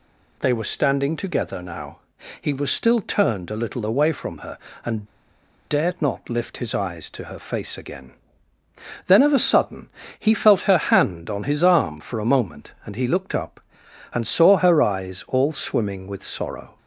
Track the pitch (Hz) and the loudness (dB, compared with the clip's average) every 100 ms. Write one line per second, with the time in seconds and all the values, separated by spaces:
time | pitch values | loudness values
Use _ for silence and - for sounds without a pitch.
0 | _ _ _ _ 135 117 107 - 143 139 | _ _ _ _ 0 0 -2 0 0 2
1 | 139 160 190 139 90 92 90 87 73 80 | 0 -2 -2 -2 -2 -6 -8 -8 -10 -12
2 | _ _ - - 156 135 139 - 226 240 | _ _ -20 -6 -4 -2 -2 0 2 2
3 | - - 160 101 87 107 117 131 107 120 | 0 0 2 0 -4 -4 -4 -2 -2 0
4 | 156 - 104 80 85 - - - 117 110 | 0 0 -8 -8 -12 -12 -16 -10 -4 -4
5 | 101 _ _ _ _ _ _ 147 170 - | -6 _ _ _ _ _ _ 0 0 0
6 | 143 92 - 120 - - 117 113 95 85 | -2 -2 -4 -4 -4 -6 -4 -2 -4 -6
7 | - - 92 92 - 113 - - 80 71 | -12 -12 -10 -12 -6 -6 -6 -10 -10 -12
8 | 65 - _ _ _ _ _ - - - | -14 -20 _ _ _ _ _ -20 -18 -18
9 | - 196 294 285 - 180 - 139 - - | 4 6 6 2 4 2 2 -10 -16 -20
10 | - - - 220 214 190 - 180 - 214 | -20 -2 0 4 6 6 4 2 4 4
11 | 120 85 82 101 120 147 175 170 90 76 | 4 -2 -6 -4 -2 2 4 4 2 -6
12 | - 113 107 135 95 73 - - - 101 | -8 -4 2 2 2 -8 -18 -16 -10 -4
13 | 123 180 - - 82 - _ _ - - | -2 -2 -2 -4 -4 -14 _ _ -20 -20
14 | - 117 117 - 170 185 180 160 113 95 | -6 -4 -4 4 6 6 4 4 2 0
15 | 92 92 - 131 143 151 - 127 104 95 | -6 -10 -2 0 0 -2 -2 -2 0 -4
16 | 95 98 - - 78 65 67 _ | -8 -8 -8 -6 -6 -6 -12 _